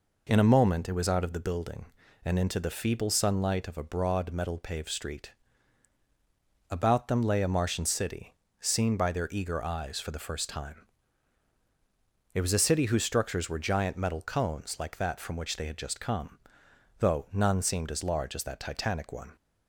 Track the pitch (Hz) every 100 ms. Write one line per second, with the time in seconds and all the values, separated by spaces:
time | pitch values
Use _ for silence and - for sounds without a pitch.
0 | _ _ - 107 107 131 110 85 85 90
1 | 87 92 87 82 87 87 82 - - _
2 | - _ 85 90 92 95 82 - 110 117
3 | 107 - 104 98 95 95 90 85 76 90
4 | 90 92 87 87 87 85 - 80 78 -
5 | 73 73 - _ _ _ _ _ _ _
6 | _ _ _ _ _ _ _ 90 113 120
7 | - 120 113 104 92 92 87 - 82 -
8 | 92 - - _ _ _ - - 113 104
9 | 90 87 85 101 87 82 82 82 71 76
10 | - 78 - 78 - - 71 76 _ _
11 | _ _ _ _ _ _ _ _ _ _
12 | _ _ _ 92 87 101 - 156 120 113
13 | - 120 - 90 82 82 78 98 95 85
14 | 92 80 - 143 107 76 - - 80 -
15 | 92 76 - 82 80 - 78 76 67 -
16 | - 101 69 - - - _ _ _ _
17 | 104 76 - 101 101 95 - 90 78 76
18 | 90 80 65 - - 65 - 73 113 82
19 | - 64 64 - _ _